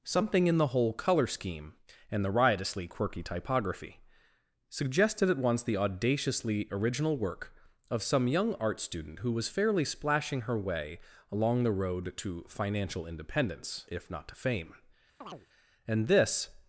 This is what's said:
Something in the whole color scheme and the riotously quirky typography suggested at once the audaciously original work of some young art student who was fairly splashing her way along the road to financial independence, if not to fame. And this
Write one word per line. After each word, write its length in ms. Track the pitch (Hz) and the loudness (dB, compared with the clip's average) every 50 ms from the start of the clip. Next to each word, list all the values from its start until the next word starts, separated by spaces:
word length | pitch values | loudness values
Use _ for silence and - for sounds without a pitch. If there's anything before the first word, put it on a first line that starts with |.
| _ | _
Something 440 | - - - 220 214 - 185 180 | 0 0 0 2 4 4 4 4
in 100 | 175 170 | 6 6
the 100 | 160 156 | 4 4
whole 260 | 131 117 127 120 113 113 | 4 4 4 2 2 0
color 340 | - - - 185 160 127 | 0 2 4 4 4 4
scheme 480 | - - - - 95 85 76 76 76 - _ _ - - - - - | 2 -2 -6 -6 -8 -6 -8 -10 -14 -16 _ _ -20 -20 -20 -10 -4
and 160 | 110 104 98 | -2 0 0
the 60 | 95 | 2
riotously 560 | 98 117 127 127 107 90 98 - - 101 90 | 4 6 6 6 4 4 0 -4 -4 -4 -6
quirky 340 | 85 - - 107 98 - - | -6 -2 -2 -2 -2 -2 -6
typography 800 | 85 - 90 90 - - 131 131 104 92 87 - - - - - - - _ - _ _ _ _ _ _ _ _ _ | -6 -4 -6 -6 -2 0 0 0 0 -2 -4 -6 -10 -14 -16 -20 -20 -20 _ -20 _ _ _ _ _ _ _ _ _
suggested 640 | _ - - 143 131 131 170 202 220 - - 196 185 | _ -6 -4 -4 0 4 4 2 2 4 2 2 2
at 80 | 147 | 2
once 240 | 135 127 120 117 117 | 2 4 2 2 2
the 160 | - - 110 | 0 0 0
audaciously 920 | 95 101 98 95 92 113 120 143 139 - 135 117 - - 113 107 104 107 - | 2 2 0 0 0 2 2 2 2 0 -2 -4 -2 -2 -2 0 0 -2 -2
original 460 | 101 101 104 120 123 131 151 156 156 | -2 0 0 0 0 0 0 0 0
work 360 | 127 107 90 - - - - - - - - _ _ _ _ | 0 -2 -4 -4 -6 -14 -16 -16 -20 -20 -20 _ _ _ _
of 100 | 123 113 | -4 -4
some 260 | - - - 135 123 | 0 0 2 2 2
young 280 | 123 139 175 208 233 202 | 2 2 2 0 0 -2
art 240 | - 113 110 101 - | 0 -2 -2 -2 -2
student 400 | - - - 85 78 78 80 - | -6 -6 -6 -8 -8 -10 -10 -6
who 120 | 107 123 | -4 -2
was 180 | 113 113 110 - | -2 -2 -4 -4
fairly 360 | - 196 202 220 208 180 143 | -2 0 0 2 2 0 0
splashing 560 | - - - - 147 147 151 147 - 147 131 | -2 -4 -4 -2 0 0 0 0 -2 -4 -4
her 160 | 110 120 120 | -2 -2 -2
way 400 | 110 95 95 87 80 73 76 82 - - - - - _ _ | 0 0 -2 -2 -2 -4 -6 -10 -14 -16 -20 -20 -20 _ _
along 340 | 101 104 110 113 120 123 123 | -2 0 2 2 2 4 2
the 80 | 117 | 2
road 460 | 101 95 95 92 90 90 87 90 - | 2 0 0 -2 -2 -2 -4 -6 -8
to 260 | - - 104 87 85 - | -6 -6 -6 -6 -6 -10
financial 640 | - - - 104 101 104 104 98 87 - 92 82 | -12 -6 -4 -4 -2 0 -2 -2 -2 -4 -6 -6
independence, 800 | 82 85 80 78 - - 151 135 98 78 65 - - - - - - | -6 -10 -10 -10 -6 -2 -2 -2 -2 -4 -8 -10 -12 -12 -12 -10 -8
if 200 | 87 85 - - | -10 -10 -8 -8
not 200 | 87 76 - - | -10 -10 -10 -14
to 60 | - | -18
fame. 400 | - - 131 120 92 80 73 - - _ _ _ _ _ _ _ _ - - 185 127 95 _ _ _ _ _ _ _ _ | -6 -4 -2 -2 -2 -6 -10 -16 -20 _ _ _ _ _ _ _ _ -14 -14 -14 -16 -16 _ _ _ _ _ _ _ _
And 220 | - 110 110 110 | -2 0 0 2
this 480 | 135 196 196 131 - - - - - - - - | 4 6 6 6 4 0 -6 -6 -8 -14 -20 -20